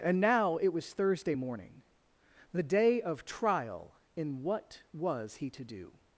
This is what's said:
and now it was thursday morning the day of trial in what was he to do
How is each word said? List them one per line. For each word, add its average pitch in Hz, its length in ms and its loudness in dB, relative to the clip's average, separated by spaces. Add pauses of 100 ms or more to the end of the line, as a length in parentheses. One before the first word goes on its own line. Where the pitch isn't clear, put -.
and 180 180 2
now 208 380 4
it 185 120 4
was 165 240 -4
thursday 190 420 0
morning 123 500 -6 (680)
the 175 100 0
day 220 380 4
of 160 240 -4
trial 131 720 -2 (200)
in 143 280 -4
what - 400 -4 (100)
was 147 420 -4
he 139 160 -6
to 139 120 -12
do 104 360 -12 (180)